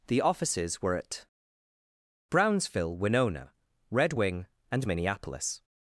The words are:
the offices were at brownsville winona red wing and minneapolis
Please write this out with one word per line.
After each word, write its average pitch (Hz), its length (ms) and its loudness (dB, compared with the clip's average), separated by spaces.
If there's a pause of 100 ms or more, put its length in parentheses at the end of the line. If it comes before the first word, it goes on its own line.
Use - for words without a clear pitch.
the 120 140 4
offices 143 600 0
were 92 160 0
at - 280 -8 (1040)
brownsville 175 680 0
winona 101 560 0 (380)
red 151 240 2
wing 95 360 0 (220)
and 123 180 0
minneapolis 85 760 -2 (240)